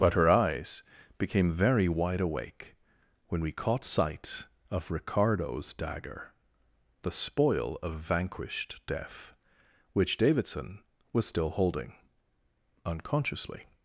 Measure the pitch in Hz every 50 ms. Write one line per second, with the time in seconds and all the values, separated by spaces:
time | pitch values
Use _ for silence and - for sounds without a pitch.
0 | 92 87 90 95 82 82 90 117 110 82 76 65 - - - - _ _ - -
1 | - _ - _ 98 - - 101 92 87 80 85 95 123 131 113 95 87 82 82
2 | 85 87 92 90 92 82 76 65 55 - _ _ - - - _ _ _ _ _
3 | _ _ _ _ _ _ 90 85 80 78 - - - 113 117 131 - - - -
4 | 85 76 76 - - - - - - _ _ _ _ _ - 90 - - 82 -
5 | - - - 104 104 113 107 90 82 67 62 69 73 - - - 82 78 73 -
6 | - 71 - - - - _ _ _ _ _ _ _ _ _ _ _ _ _ _
7 | - 90 - - - - _ - 143 147 104 69 57 62 76 - - 82 80 80
8 | 82 - 87 85 90 95 - - - - - - - - - - _ - - -
9 | - - - - - - _ _ _ _ _ _ _ _ _ _ _ _ _ 101
10 | 92 - - - 110 139 160 139 101 - - 82 64 - 95 - _ _ _ _
11 | _ _ - 120 113 - - 85 80 78 - - 95 90 - 69 58 58 - _
12 | _ _ _ _ _ _ _ _ _ _ _ _ _ _ _ _ _ 85 82 82
13 | - - - 151 139 - - - - - - - - _ _ _